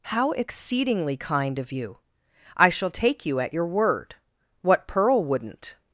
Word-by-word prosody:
"How 245 +7 0
exceedingly 240 - 0
kind 140 -4 -2
of 130 0 -9
you! 120 -7 -8 0.6
I 180 +2 +9
shall 185 +1 -1
take 240 - 0
you 135 -4 -1
at 130 +4 -4
your 170 +1 -1
word. 210 +6 -1 0.5
What 185 0 +3
pearl 220 +3 +3
wouldn't?" 130 -7 -5
170 Hz, 150 wpm, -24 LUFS, 135-220 Hz, 0.6 s, I